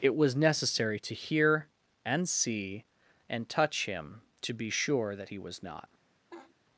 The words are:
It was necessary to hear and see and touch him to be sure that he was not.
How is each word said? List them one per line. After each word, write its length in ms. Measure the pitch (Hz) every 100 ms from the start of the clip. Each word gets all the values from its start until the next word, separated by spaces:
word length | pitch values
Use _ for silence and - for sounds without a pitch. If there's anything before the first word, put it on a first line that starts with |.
It 160 | 139 120
was 180 | 147
necessary 640 | 127 156 147 131 - 113 107
to 120 | -
hear 540 | 113 - 156 156 156 151 _ _ _
and 240 | - 147 180
see 580 | - - 107 95 101 _ _ _ _ _
and 180 | 117 113
touch 380 | - 156 -
him 360 | - 90 76 107 _ _
to 120 | -
be 180 | 117 113
sure 440 | - - 139 107
that 140 | 101 95
he 120 | 101
was 220 | 90 90
not. 280 | 90 78 - _ _ _ _ 339 269 _ _